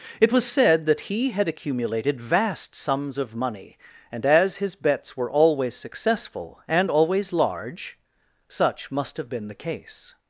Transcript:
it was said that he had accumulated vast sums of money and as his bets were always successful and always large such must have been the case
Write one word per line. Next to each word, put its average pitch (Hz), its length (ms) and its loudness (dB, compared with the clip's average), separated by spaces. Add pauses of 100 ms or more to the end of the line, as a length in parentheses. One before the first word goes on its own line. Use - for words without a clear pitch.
(180)
it 220 120 4
was 247 140 6
said 165 400 6
that 151 160 2
he 233 300 -4
had 190 160 0
accumulated 123 720 -4
vast 170 560 -2
sums 139 420 -2
of 117 180 -6
money 113 420 -6 (340)
and 120 140 -6
as 165 320 4
his 196 180 -4
bets - 400 -2
were 123 140 -4
always 143 460 2
successful - 920 -2
and 170 240 0
always 165 440 2
large 117 640 -2 (500)
such - 440 -2
must 139 260 -2
have 135 120 -10
been 110 180 -6
the 104 60 -10
case - 640 -8 (140)